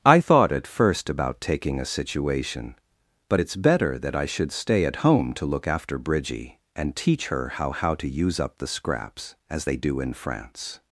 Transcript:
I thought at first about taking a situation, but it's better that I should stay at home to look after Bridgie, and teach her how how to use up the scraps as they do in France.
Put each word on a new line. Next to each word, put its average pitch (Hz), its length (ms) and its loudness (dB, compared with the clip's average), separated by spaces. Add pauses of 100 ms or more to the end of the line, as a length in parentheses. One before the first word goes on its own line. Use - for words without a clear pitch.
I 151 160 10
thought 143 360 6
at 67 120 -2
first - 440 2
about 67 320 -2
taking 71 360 -2
a 65 80 -4
situation, 67 880 -4 (520)
but 92 140 4
it's - 180 -2
better 98 400 2
that 67 180 -4
I 71 120 0
should 76 260 -2
stay 101 320 0
at 71 160 -2
home 110 320 4
to - 140 -6
look 71 200 -4
after 78 300 -4
Bridgie, 65 640 -4 (160)
and 76 200 -4
teach - 340 0
her 64 200 -4
how 69 220 -4
how 80 240 -2
to 73 140 -6
use 82 300 0
up 71 200 -4
the 67 80 -6
scraps - 680 -8 (120)
as 78 160 -6
they 69 140 -2
do 67 240 -2
in 64 120 -4
France. - 680 -10 (180)